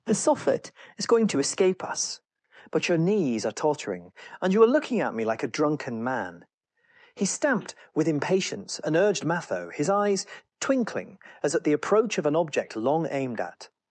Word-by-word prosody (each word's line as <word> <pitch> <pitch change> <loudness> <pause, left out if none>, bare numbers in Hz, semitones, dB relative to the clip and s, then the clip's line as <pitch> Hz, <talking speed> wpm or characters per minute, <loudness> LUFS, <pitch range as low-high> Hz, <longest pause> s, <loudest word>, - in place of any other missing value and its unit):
The 220 - +2
Suffet 300 - +1 0.3
is - - -2
going 230 -3 +5
to 140 - 0
escape 185 +6 +2
us! - - -3 0.5
But - - +1
your 175 -2 +3
knees 165 - +1
are - - 0
tottering, 140 - -3 0.3
and 185 +1 +2
you 225 +2 +8
are - - +10
looking 255 -3 +2
at - - -1
me 115 0 -3
like 110 0 -2
a - - 0
drunken 150 -7 -2
man!" 130 +1 -5 0.7
He 200 - -1
stamped 255 - 0 0.2
with 155 +1 +1
impatience 185 +6 -1
and 155 - 0
urged 195 -2 +3
Matho, 155 - -3
his 145 - -2
eyes 200 -1 +2 0.3
twinkling 245 -7 -2 0.3
as 145 - +1
at - - +1
the 155 - +3
approach 205 +8 +2
of 185 - -2
an 150 +1 +2
object 165 -4 -1
long 140 +9 +1
aimed 130 -5 -4
at. - - -8
175 Hz, 180 wpm, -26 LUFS, 145-205 Hz, 0.7 s, are